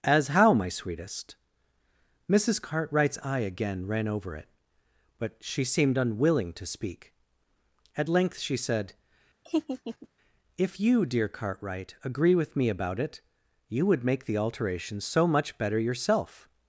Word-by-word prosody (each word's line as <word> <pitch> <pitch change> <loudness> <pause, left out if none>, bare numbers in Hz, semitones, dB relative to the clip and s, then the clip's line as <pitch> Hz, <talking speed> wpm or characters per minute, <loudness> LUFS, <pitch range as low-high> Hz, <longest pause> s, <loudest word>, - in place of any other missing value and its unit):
"As 145 0 +5
how, 210 +9 +8
my 95 -5 +1
sweetest?" 90 -1 -7 0.9
Missus 210 +3 +4
Cartwright's 150 -4 0
eye 135 -2 -2
again 95 -2 -4
ran 110 +2 -2
over 105 -5 -5
it, 75 - -14 0.7
but - - -6
she 135 - -2
seemed 130 +1 +3
unwilling 125 - +2
to 90 +1 -12
speak: 85 - -6 0.8
at 150 +1 -2
length 180 +1 +2
she 135 -4 -2
said, 115 -6 -2 1.7
"If 185 +1 -1
you, 225 -1 +4
dear 120 -3 0
Cartwright, 95 -2 -8
agree 145 +7 +4
with 165 -4 0
me 130 -4 +2
about 90 -3 -3
it, - - -5 0.5
you 130 - +1
would 180 -11 +3
make 130 +1 0
the 110 - -1
alteration 105 -2 -3
so 160 +12 +3
much 150 -3 +1
better 105 0 -1
yourself!" 125 - -1
125 Hz, 140 wpm, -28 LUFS, 105-155 Hz, 1.7 s, how